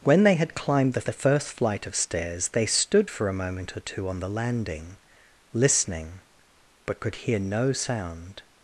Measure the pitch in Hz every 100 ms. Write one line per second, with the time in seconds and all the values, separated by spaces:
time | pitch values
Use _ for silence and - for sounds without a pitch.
0 | - 165 208 165 165 - - 139 131 123
1 | - - 135 143 - - 117 101 - -
2 | - 85 85 85 - 120 107 - - 202
3 | 208 - 104 95 92 92 90 104 - -
4 | 95 95 92 107 117 120 95 78 85 95
5 | _ _ _ _ _ 117 139 - - 80
6 | 80 92 _ _ _ _ _ _ - 101
7 | - - - 107 95 110 131 127 - 117
8 | 87 82 87 - - _